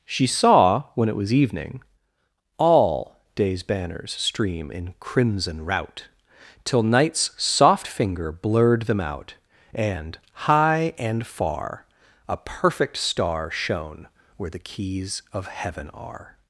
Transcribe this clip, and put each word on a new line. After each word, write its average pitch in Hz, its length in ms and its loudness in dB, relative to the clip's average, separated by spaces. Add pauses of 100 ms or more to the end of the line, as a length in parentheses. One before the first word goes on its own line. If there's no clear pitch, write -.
She - 220 0
saw, 131 560 6 (120)
when 113 140 2
it 107 60 -4
was 104 180 -2
evening, 127 480 0 (760)
all 120 640 2 (140)
Day's 95 280 0
banners 90 540 -6
stream 82 540 -4
in 90 280 -8
crimson 95 640 0
rout 87 440 -6 (560)
Till 117 200 2
night's 127 540 2
soft - 500 4
finger 87 460 -2
blurred 117 500 4
them 107 180 0
out, 73 340 -6 (400)
And, 87 440 -4 (140)
high 156 680 2
and 113 280 -2
far, - 600 -6 (420)
A 92 80 -2
perfect - 600 -2
star 82 540 -2
Shone 78 580 -6 (280)
where 90 140 -8
the 87 80 -12
keys 95 640 -8 (100)
of 95 140 -8
heaven - 440 -10
are! - 480 -16 (120)